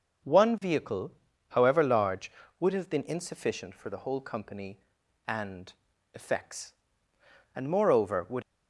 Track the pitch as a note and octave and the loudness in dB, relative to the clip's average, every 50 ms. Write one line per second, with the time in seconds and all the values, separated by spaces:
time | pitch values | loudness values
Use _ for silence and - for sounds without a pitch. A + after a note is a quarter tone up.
0 | _ _ _ _ _ C3 D3 F#3 G#3+ A3+ A#3 G3+ - F#3 D#3+ C3 - - A2+ F#2 | _ _ _ _ _ 6 6 6 8 6 2 -2 -2 -2 -2 -2 -2 -2 -6 -6
1 | G#2 E3+ - _ _ _ _ _ _ _ - B2 B2 B2+ C3+ E3 D#3 C3 B2 A2 | -6 -8 -12 _ _ _ _ _ _ _ 2 4 4 6 6 4 4 4 4 2
2 | G#2 F#2+ F#2+ F#2+ - - _ - - - _ _ E3 F#3 F#3+ G3 E3+ - E3 C#3+ | 2 0 -2 -6 -10 -18 _ -20 -20 -20 _ _ -2 0 0 -2 -4 -4 -4 -4
3 | - - D3+ F3+ F3+ - D#3 - - A#2+ G#2 - - F2+ F#2+ - - A2 G2 F#2+ | -4 -4 -6 -6 -6 -10 -14 -4 -4 -4 -4 -4 -12 -14 -16 -14 -12 -10 -10 -8
4 | - C3+ C3 C3+ C3+ - - A2 G2 - G#2 G2+ G2 F#2+ G2 _ _ _ _ _ | -6 -6 -6 -6 -6 -8 -8 -8 -8 -10 -12 -12 -12 -12 -14 _ _ _ _ _
5 | _ _ _ _ _ - A2+ A2 G#2 G2 F#2+ F2+ F2+ - - _ _ _ _ _ | _ _ _ _ _ -6 -6 -6 -6 -8 -10 -14 -16 -18 -20 _ _ _ _ _
6 | _ _ - - - - B2 - - _ - - - - _ _ _ _ _ _ | _ _ -20 -20 -4 -4 -4 -4 -4 _ -16 -16 -16 -16 _ _ _ _ _ _
7 | _ _ _ _ _ - - - _ _ _ B2+ C3 C#3+ F3 G3+ G#3+ F#3+ C#3 A2+ | _ _ _ _ _ -20 -20 -20 _ _ _ -8 -6 -2 0 2 4 6 4 4
8 | G#2 F#2+ G2+ F2+ E2+ E2 B2 B2+ - _ _ _ _ | 4 2 -2 -4 -4 -4 -8 -8 -8 _ _ _ _